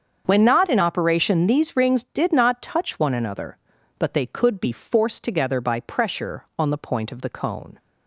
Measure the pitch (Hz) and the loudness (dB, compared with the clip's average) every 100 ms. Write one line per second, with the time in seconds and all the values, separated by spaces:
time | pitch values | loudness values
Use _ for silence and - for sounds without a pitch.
0 | _ _ - 202 226 294 370 226 170 175 | _ _ 0 4 6 4 2 2 0 0
1 | 165 165 - 175 180 269 311 - 254 254 | 0 2 2 2 2 2 0 0 2 0
2 | - - 339 285 240 247 - 320 - - | -2 -2 2 4 2 0 -4 -4 -4 -2
3 | 147 123 113 101 82 - _ _ _ _ | 0 0 -2 -6 -10 -12 _ _ _ _
4 | - 147 127 - 240 196 127 - - 220 | -2 0 -4 0 0 2 -4 -4 0 2
5 | 220 - - 175 131 131 123 117 - - | 2 -2 -4 -2 0 0 -2 -4 -4 -4
6 | 226 - 98 76 _ - 147 147 - 117 | -2 -4 -6 -8 _ -2 -2 -2 -2 -4
7 | 110 127 127 - 120 92 - - _ _ | -4 -8 -10 -6 -6 -6 -12 -18 _ _